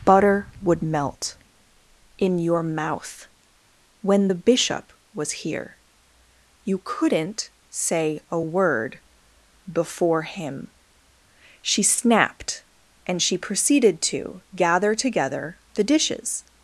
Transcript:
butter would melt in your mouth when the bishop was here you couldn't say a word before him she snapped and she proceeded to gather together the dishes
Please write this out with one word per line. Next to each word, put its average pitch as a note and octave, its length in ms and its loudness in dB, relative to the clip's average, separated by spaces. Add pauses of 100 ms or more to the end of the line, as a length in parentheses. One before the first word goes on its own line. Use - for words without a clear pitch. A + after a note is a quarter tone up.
butter G3+ 420 6 (140)
would E3+ 220 0
melt D3+ 520 -6 (800)
in F#3 220 0
your E3+ 240 0
mouth D#3 640 -6 (720)
when G3 280 4
the F#3+ 80 2
bishop - 580 0 (220)
was D3+ 180 -6
here - 460 -8 (880)
you F#3+ 200 -2
couldn't G3 640 -2 (200)
say D#3 500 -2 (100)
a E3+ 100 -2
word D#3+ 640 0 (680)
before E3 520 0
him D#3+ 480 -12 (920)
she - 220 -2
snapped - 840 0 (400)
and F3+ 160 -4
she - 160 0
proceeded G#3 680 2
to - 380 -6 (140)
gather F3+ 400 2
together D#3 640 -4 (160)
the G#3+ 80 0
dishes - 640 -2 (180)